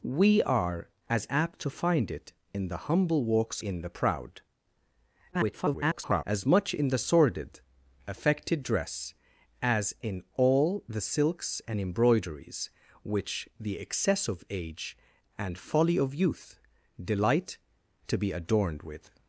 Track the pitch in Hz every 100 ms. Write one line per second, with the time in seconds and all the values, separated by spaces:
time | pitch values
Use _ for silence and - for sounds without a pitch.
0 | - 135 208 208 - 120 90 87 - _
1 | _ 117 - 139 165 - 139 - 175 165
2 | 107 78 - _ _ 101 95 87 - 180
3 | 180 160 113 113 110 - 104 87 85 -
4 | 117 78 60 - _ _ _ _ _ _
5 | _ _ _ 180 - - - 143 147 -
6 | - 90 - 104 107 190 - - 139 127
7 | - 170 139 85 69 - _ _ _ _
8 | - 95 147 151 - 156 127 101 73 -
9 | - _ _ _ _ _ 123 113 104 -
10 | 113 95 - - 127 135 156 196 - 107
11 | - - 151 175 - - - 107 92 90
12 | 120 117 90 73 73 - - _ _ -
13 | - 101 - - - _ 104 95 - -
14 | - 196 - 90 - 98 82 80 - -
15 | _ _ _ - 98 87 - 151 165 170
16 | 135 143 180 113 - - _ _ _ -
17 | 90 101 107 151 180 - _ _ _ _
18 | - 98 98 87 85 110 92 76 78 76
19 | - _